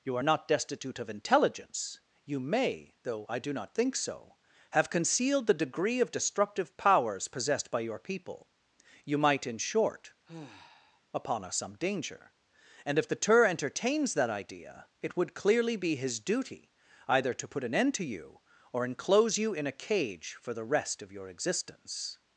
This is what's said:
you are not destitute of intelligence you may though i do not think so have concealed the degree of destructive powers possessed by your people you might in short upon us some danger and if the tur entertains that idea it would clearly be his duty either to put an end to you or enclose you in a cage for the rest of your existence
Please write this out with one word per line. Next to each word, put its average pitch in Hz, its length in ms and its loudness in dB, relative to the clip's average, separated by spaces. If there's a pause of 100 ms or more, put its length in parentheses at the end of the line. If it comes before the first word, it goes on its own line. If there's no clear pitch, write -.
you 127 120 -2
are 123 80 -2
not 151 260 2
destitute 135 540 -2
of 110 80 -6
intelligence - 880 0 (260)
you 139 140 -4
may 135 640 -2
though 107 280 -6
i 123 80 -2
do 143 160 -4
not 104 200 -8
think 254 220 0
so 69 400 -8 (360)
have 156 180 4
concealed 247 560 2
the 196 100 6
degree 170 440 0
of 214 100 2
destructive - 680 -2
powers 123 520 4
possessed 131 420 -2
by 120 100 -2
your 113 180 -6
people - 480 -10 (600)
you 143 100 0
might 143 300 4
in 117 100 -4
short - 560 0 (1000)
upon 123 300 -4
us 90 140 -6
some 101 220 -6
danger - 540 -6 (540)
and 143 140 2
if 147 80 -2
the 156 80 0
tur 226 300 6
entertains 208 680 0
that 123 160 2
idea 85 560 -8 (160)
it 160 160 -4
would 170 160 0
clearly 233 440 2
be 170 180 0
his 123 240 -4
duty 208 500 -4 (380)
either 127 260 2
to - 140 -10
put 131 160 -6
an 117 100 -4
end 254 220 2
to 180 100 -4
you 80 360 -10 (300)
or 123 140 0
enclose 196 500 4
you 214 180 0
in 151 120 -2
a 135 140 -4
cage 120 600 -4
for 120 140 -8
the 113 120 -6
rest 135 360 0
of 98 100 -14
your 98 160 -12
existence - 920 -6 (180)